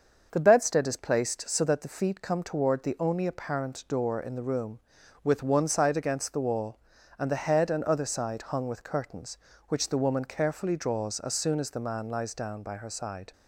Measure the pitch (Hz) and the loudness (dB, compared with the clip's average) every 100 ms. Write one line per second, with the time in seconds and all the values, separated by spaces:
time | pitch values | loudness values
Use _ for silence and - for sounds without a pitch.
0 | _ _ _ 170 165 240 - 160 139 123 | _ _ _ 4 8 8 6 2 2 -4
1 | - 120 120 - - - 156 147 147 - | 0 2 2 -4 -4 0 2 2 -2 -2
2 | 190 196 - 175 175 151 135 131 143 123 | -2 -2 -4 -4 -2 0 2 2 -2 0
3 | 165 175 180 170 - 143 131 131 - 135 | 0 2 -2 -4 -4 -4 -4 -8 -4 0
4 | 120 117 - 127 123 131 110 113 _ - | 0 -2 -4 -6 -2 -2 -4 -10 _ -20
5 | - - 143 139 135 143 156 - 147 151 | -20 -4 0 2 4 4 4 4 4 2
6 | 143 135 - 147 127 113 107 - _ _ | -2 -2 -2 -2 0 0 -2 -10 _ _
7 | - - 139 139 - 156 165 156 156 156 | -20 -6 -2 -2 4 4 4 0 2 0
8 | 139 - 117 113 - 135 127 117 - 147 | 0 -2 -4 -4 -4 -4 -2 -6 -4 -4
9 | 120 92 120 - _ - _ 147 - 139 | -4 -12 -12 -16 _ -20 _ -4 0 2
10 | 135 131 - - 156 - 185 170 131 113 | 2 0 -4 0 -2 0 -2 0 0 0
11 | 107 - - - 160 151 139 120 120 113 | -2 -4 -4 -2 0 0 -2 -4 -4 -4
12 | 110 117 113 - 110 104 101 104 113 - | -4 -4 -4 -6 -6 -6 -8 -8 -8 -8
13 | 113 95 95 _ | -8 -8 -12 _